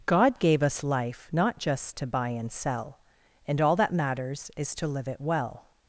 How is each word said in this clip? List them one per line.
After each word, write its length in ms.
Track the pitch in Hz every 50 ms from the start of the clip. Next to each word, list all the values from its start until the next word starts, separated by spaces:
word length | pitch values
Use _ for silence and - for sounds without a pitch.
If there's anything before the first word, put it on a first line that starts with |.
| _
God 340 | - 175 180 226 277 247 -
gave 240 | - 165 156 143 147
us 200 | 143 - - -
life 440 | 139 139 127 120 120 123 - - -
not 260 | 160 160 185 185 -
just 380 | - - 160 139 127 - - -
to 100 | - 143
buy 220 | 123 113 131 123 120
and 220 | 120 117 113 117
sell, 480 | - - - 147 127 117 113 - - _ _ _ _ _ _ _ _ _ _
And 120 | - 143 143
all 160 | 156 147 170
that 180 | 180 220 - -
matters 560 | 170 147 135 131 131 127 127 139 - - - -
is 200 | - 147 - -
to 120 | - 170
live 200 | 151 139 139 123
it 100 | 131 127
well. 520 | - 139 156 165 156 123 110 - - - _ _ _ _